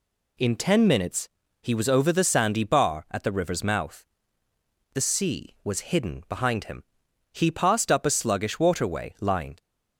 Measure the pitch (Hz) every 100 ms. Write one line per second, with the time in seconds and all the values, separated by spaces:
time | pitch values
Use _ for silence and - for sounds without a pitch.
0 | _ _ _ _ 123 113 - 214 220 120
1 | 90 - - _ _ _ - 113 110 131
2 | 147 170 180 139 107 107 104 147 107 78
3 | - - 113 98 85 87 101 104 73 -
4 | _ _ _ _ _ _ _ _ _ 139
5 | - - 190 90 - _ 104 98 - 175
6 | 107 67 - 95 123 113 - 62 - _
7 | _ _ _ - 165 - 180 220 - 143
8 | 147 - 117 101 104 - 165 170 107 76
9 | 58 - 101 92 69 71 _ _ _